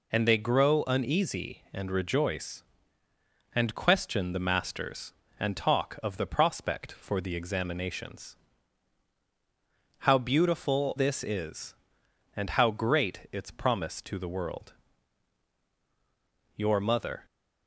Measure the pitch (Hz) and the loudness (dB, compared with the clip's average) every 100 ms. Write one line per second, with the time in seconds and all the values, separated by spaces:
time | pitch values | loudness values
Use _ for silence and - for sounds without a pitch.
0 | _ 117 113 110 110 127 143 156 - 131 | _ 2 4 4 4 4 6 4 2 0
1 | 123 170 196 92 85 - _ 104 95 92 | 2 0 0 -4 -6 -10 _ -6 0 0
2 | 90 135 143 76 - - _ _ _ _ | 2 2 2 -2 -8 -14 _ _ _ _
3 | _ _ _ _ _ 120 117 - - 190 | _ _ _ _ _ 0 0 2 4 4
4 | - 104 90 90 92 92 - - - - | 2 -2 0 0 2 0 0 -8 -8 -8
5 | - _ _ _ 104 98 - 127 - - | -16 _ _ _ -4 0 2 2 0 -6
6 | 110 98 101 - 165 - - - - - | -6 -4 -2 2 2 2 -6 -6 -8 -18
7 | - 98 90 85 85 95 90 87 92 - | -4 -4 -2 -4 -2 -2 -2 -2 -4 -6
8 | 82 - - - _ _ _ _ _ _ | -12 -14 -18 -20 _ _ _ _ _ _
9 | _ _ _ _ _ _ _ _ _ _ | _ _ _ _ _ _ _ _ _ _
10 | - 135 117 143 170 165 - 139 139 135 | 4 4 4 2 2 0 0 0 0 0
11 | 135 - - 101 80 - - _ _ _ | -2 -2 -4 -4 -4 -10 -16 _ _ _
12 | _ _ _ - 101 - 120 107 113 147 | _ _ _ -6 -2 4 2 2 0 0
13 | 101 - - 101 - - 127 110 80 - | 0 -6 -10 -10 -10 -2 0 0 -2 -8
14 | - 98 87 92 85 - - _ _ _ | -8 -6 -4 -4 -4 -6 -12 _ _ _
15 | _ _ _ _ _ _ _ _ _ _ | _ _ _ _ _ _ _ _ _ _
16 | _ _ _ _ _ - 107 101 104 117 | _ _ _ _ _ -4 2 2 2 0
17 | 78 - - _ _ _ | -2 -8 -12 _ _ _